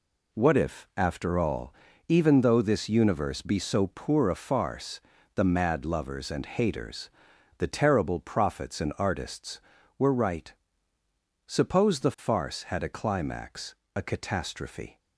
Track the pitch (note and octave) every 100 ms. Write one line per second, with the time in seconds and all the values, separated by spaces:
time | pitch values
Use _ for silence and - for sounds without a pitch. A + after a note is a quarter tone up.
0 | _ _ _ - C3 C#3 C#2 - - -
1 | F2+ - F2 F2 D#2 B1+ B1 _ - _
2 | - E3+ D#3 C#3 A#2+ A#2 G#2 G#2 - A2
3 | A2 D2+ C#2+ C2+ - G2+ - G#2+ F#2+ -
4 | - D3+ G#2+ E2 - B2+ D#2+ A1+ - -
5 | _ _ _ - F#2+ F2+ F2 D#2 D2 E2
6 | C2+ C2+ C2+ D2+ - - A2+ B1 A1+ -
7 | - _ - _ _ _ E2+ - D3 C3
8 | D#2+ E2+ - - G2 - C2+ - D2+ -
9 | G2 D#2 B1+ - - - _ _ _ _
10 | C3+ B2+ G#2 E2 - _ _ _ _ _
11 | _ _ _ _ _ - C3+ F#3 G#3+ D3
12 | C#3+ - - G#2+ D2 - - F2+ E2 -
13 | A2+ G2 C#2+ A#1 A#1 - - _ _ G2+
14 | - - - F#2+ - - C2+ - A1 _
15 | _